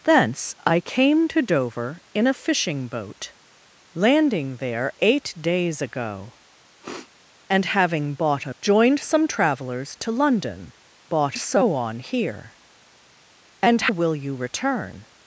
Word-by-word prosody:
Thence 300 - +3
I 165 +3 +4
came 290 - +3
to 320 0 +1
Dover 125 - -2
in 215 +3 +3
a 265 - +4
fishing 180 - -1
boat, 115 -4 -10 0.6
landing 210 - +2
there 125 +1 -4
eight 265 +2 +2
days 170 -1 -1
ago, 115 -6 -8 1.1
and 190 -2 +3
having 165 -7 +1
bought 145 -2 -1
a 130 - -8
joined 230 +7 +5
some 315 +2 +2
travellers 135 - -2
to 225 - -3
London, 195 - -1 0.3
bought 145 -4 -1
so - - +2
on 115 -3 -4
here." 235 - -5 1.0
"And 235 -1 +5
will 170 -6 +1
you 140 -1 -7
return?" 190 - -4
165 Hz, 120 wpm, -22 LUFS, -, 1.1 s, joined